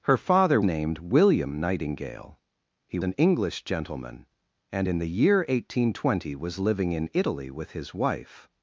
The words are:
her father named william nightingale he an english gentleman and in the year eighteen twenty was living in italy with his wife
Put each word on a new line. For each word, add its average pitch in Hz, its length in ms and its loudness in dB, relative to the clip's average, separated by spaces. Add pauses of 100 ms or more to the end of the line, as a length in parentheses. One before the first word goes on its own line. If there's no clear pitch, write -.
her 135 120 6
father 180 460 4
named 80 360 0
william 87 600 2
nightingale 73 760 -4 (500)
he - 140 -6
an 92 120 -2
english 139 500 2
gentleman 67 640 -6 (440)
and 98 160 -2
in 87 100 0
the 82 100 -2
year 170 400 2
eighteen 120 460 0
twenty 87 420 -2
was 82 240 -6
living 95 320 0
in 80 220 -2
italy 76 360 -2
with 73 220 -10
his 76 220 -8
wife 92 560 -6 (120)